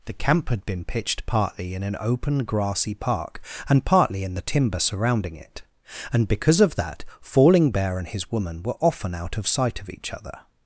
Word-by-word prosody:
"The -, -, -10 dB
camp 150 Hz, +2 st, 0 dB
had 115 Hz, -6 st, -4 dB
been 90 Hz, -4 st, -7 dB
pitched -, -, -4 dB
partly 90 Hz, +1 st, -3 dB
in 95 Hz, -, -7 dB
an 100 Hz, +1 st, -5 dB
open, 125 Hz, +6 st, -2 dB
grassy 105 Hz, -1 st, +1 dB
park, -, -, -5 dB, 0.3 s
and 140 Hz, -2 st, +3 dB
partly 170 Hz, -, +2 dB
in 95 Hz, -1 st, -7 dB
the 95 Hz, -, -6 dB
timber 115 Hz, -4 st, -1 dB
surrounding 105 Hz, -1 st, +2 dB
it; 80 Hz, -, -17 dB, 0.5 s
and 115 Hz, -3 st, +1 dB
because 155 Hz, -, +4 dB
of 205 Hz, -7 st, +5 dB
that -, -, -7 dB, 0.2 s
Falling 155 Hz, +2 st, +5 dB
Bear 95 Hz, -2 st, -2 dB
and 90 Hz, -, -8 dB
his 95 Hz, 0 st, -6 dB
woman 85 Hz, -7 st, -5 dB
were 125 Hz, -, -5 dB
often 155 Hz, -, 0 dB
out 85 Hz, +3 st, -9 dB
of 105 Hz, -3 st, -3 dB
sight 130 Hz, -4 st, +5 dB
of 100 Hz, -3 st, -13 dB
each 90 Hz, -, -8 dB
other. -, -, -12 dB
105 Hz, 195 wpm, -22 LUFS, 95-135 Hz, 0.5 s, of